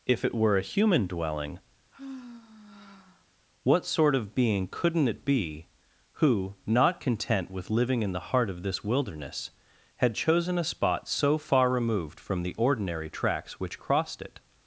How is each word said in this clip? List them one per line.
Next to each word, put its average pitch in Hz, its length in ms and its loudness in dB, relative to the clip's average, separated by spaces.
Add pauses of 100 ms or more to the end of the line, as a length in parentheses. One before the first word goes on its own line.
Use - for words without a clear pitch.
If 120 200 0
it - 80 0
were 110 240 4
a 95 40 2
human 180 460 2
dwelling, 78 520 -4 (2000)
what 156 220 4
sort 147 300 2
of 110 180 -4
being 104 340 2
couldn't 165 400 0
it - 180 -4
be 82 420 -2 (460)
who, 101 420 2 (100)
not 127 340 4
content 107 520 0
with 95 180 -6
living 120 320 2
in 101 100 0
the 87 80 -2
heart 120 300 0
of 87 140 -8
this 95 200 -4
wilderness, 101 680 -4 (460)
had 120 180 2
chosen 170 420 0
a 170 60 -2
spot - 440 -2
so 147 300 2
far 131 320 2
removed 113 500 -2
from 90 220 -2
the 87 140 -2
ordinary 98 540 0
tracks - 500 -4
which 92 180 -6
crossed - 440 -2
it? - 180 -14 (260)